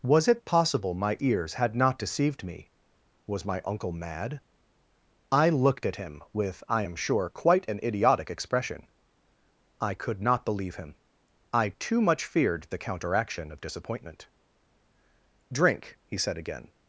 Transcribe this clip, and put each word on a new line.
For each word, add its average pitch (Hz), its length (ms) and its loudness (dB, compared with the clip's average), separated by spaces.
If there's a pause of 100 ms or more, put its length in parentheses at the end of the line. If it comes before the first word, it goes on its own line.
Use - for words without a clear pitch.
Was 151 240 6
it 233 180 4
possible 123 500 2
my 101 240 0
ears 101 340 2
had 117 220 0
not 127 240 2
deceived 143 440 -2
me? 85 280 -12 (560)
Was 101 180 -4
my 95 160 -2
uncle 104 300 -4
mad? 85 500 -6 (880)
I 151 180 6
looked 135 360 4
at 95 120 -2
him, 78 260 -10 (100)
with, 101 340 -2
I 113 160 2
am 87 140 -6
sure, 98 340 0
quite 185 380 2
an 104 160 -4
idiotic 110 460 4
expression. - 580 -4 (920)
I 104 120 -2
could 98 280 -6
not 123 240 2
believe 98 300 -4
him. 76 200 -12 (560)
I 110 180 2 (100)
too 233 220 -2
much 170 240 2
feared 95 440 0
the 90 80 -6
counteraction 90 720 -4
of 73 80 -16
disappointment. 87 720 -10 (1200)
"Drink," 135 540 0
he 104 120 -8
said 87 200 -4
again. 80 340 -10 (180)